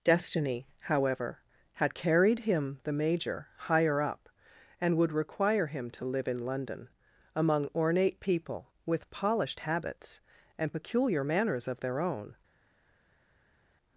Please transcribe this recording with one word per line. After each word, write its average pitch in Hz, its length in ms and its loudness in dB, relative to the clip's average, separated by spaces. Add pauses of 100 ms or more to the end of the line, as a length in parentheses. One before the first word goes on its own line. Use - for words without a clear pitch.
Destiny, 151 600 2 (140)
however, 135 600 0 (320)
had - 200 0
carried 185 460 4
him, 151 460 0
the 151 60 -2
Major, 147 640 -2
higher 160 460 2
up, - 280 -4 (500)
and 175 180 2
would 165 140 4
require 190 560 0
him 131 240 -6
to - 140 -8
live 131 220 -2
in 123 160 -4
London, 127 460 -6 (460)
among 151 400 2
ornate 170 440 2
people, 165 520 -4 (120)
with - 280 -4
polished 202 480 -2
habits, - 600 -6 (380)
and 156 160 -4
peculiar 185 540 0
manners 156 420 0
of 127 140 -6
their 127 180 -2
own. 143 380 -4 (1600)